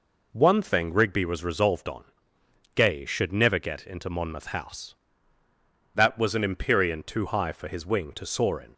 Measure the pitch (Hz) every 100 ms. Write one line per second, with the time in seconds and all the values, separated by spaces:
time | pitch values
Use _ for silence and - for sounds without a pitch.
0 | _ _ _ 107 160 214 - 92 85 90
1 | 110 98 85 82 87 82 104 90 87 62
2 | - _ _ _ _ _ _ - 110 73
3 | 69 - 90 101 117 92 82 76 - 90
4 | 90 87 82 78 - 104 - - - _
5 | _ _ _ _ _ _ _ _ _ 107
6 | 107 113 110 107 101 92 - 113 90 80
7 | - 113 98 107 85 - - 87 85 107
8 | 76 - - - 110 76 58